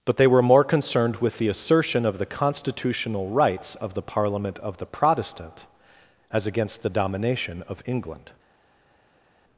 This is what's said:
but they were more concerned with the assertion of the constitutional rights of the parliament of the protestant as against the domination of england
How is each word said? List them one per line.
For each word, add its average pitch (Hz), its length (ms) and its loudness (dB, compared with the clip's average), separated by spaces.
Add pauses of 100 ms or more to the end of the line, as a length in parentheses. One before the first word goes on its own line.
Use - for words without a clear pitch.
but 123 120 0
they 135 100 6
were 127 140 8
more 127 220 8
concerned 120 540 0
with 110 200 -2
the 113 100 0
assertion 123 580 2
of 101 120 0
the 95 80 -2
constitutional 123 1040 -4
rights 110 460 0
of 101 180 -8
the 95 80 -4
parliament 101 580 -2
of 101 180 -10
the - 80 -8
protestant - 840 -2 (640)
as 107 160 0
against 107 340 -4
the 107 80 -2
domination 98 800 -4
of - 180 -10
england 85 480 -8 (1200)